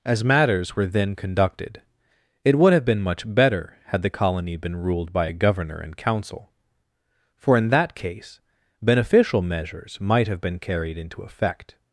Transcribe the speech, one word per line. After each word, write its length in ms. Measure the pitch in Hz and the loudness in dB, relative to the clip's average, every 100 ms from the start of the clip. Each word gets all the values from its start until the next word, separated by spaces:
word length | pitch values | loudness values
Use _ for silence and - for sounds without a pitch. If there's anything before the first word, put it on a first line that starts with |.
As 200 | - 113 | 0 0
matters 540 | 123 143 143 95 90 | 2 4 4 2 -2
were 120 | - 98 | -2 0
then 280 | 104 98 | 0 -2
conducted, 680 | 95 95 92 95 - - - _ _ _ _ _ _ | -4 -4 0 0 0 -14 -14 _ _ _ _ _ _
it 120 | 139 139 | 2 6
would 140 | 185 | 6
have 140 | 175 | 6
been 160 | 120 107 | 2 0
much 220 | 95 87 113 | 0 -4 -2
better 500 | 104 131 95 80 _ - | 2 2 2 -8 _ -6
had 140 | 98 | -2
the 80 | 98 | -2
colony 460 | - 98 92 87 | 0 0 0 -4
been 220 | 85 85 87 | -6 -6 -4
ruled 340 | 90 87 85 | -2 -2 -2
by 160 | 90 | -2
a 80 | 82 | -2
governor 460 | 85 101 95 80 80 | 2 0 2 -6 -8
and 180 | 78 85 | -12 -6
council; 540 | - 110 - - - _ _ _ _ _ _ _ _ | -2 -2 -4 -14 -16 _ _ _ _ _ _ _ _
for, 220 | _ - 120 | _ 2 2
in 140 | 113 | 4
that 240 | 139 170 | 2 0
case, 460 | - 90 90 - - _ _ _ _ | -6 -10 -10 -18 -20 _ _ _ _
beneficial 600 | 110 123 120 220 233 107 | 2 2 6 4 4 0
measures 580 | 87 82 80 - - - | -2 -4 -6 -14 -18 -8
might 260 | 98 117 113 | 0 2 0
have 140 | 90 | -2
been 160 | 90 87 | -6 -6
carried 400 | - 87 82 80 | -6 -4 -4 -8
into 240 | 82 - | -12 -14
effect. 540 | - - 101 - - _ _ | -16 -4 -4 -4 -18 _ _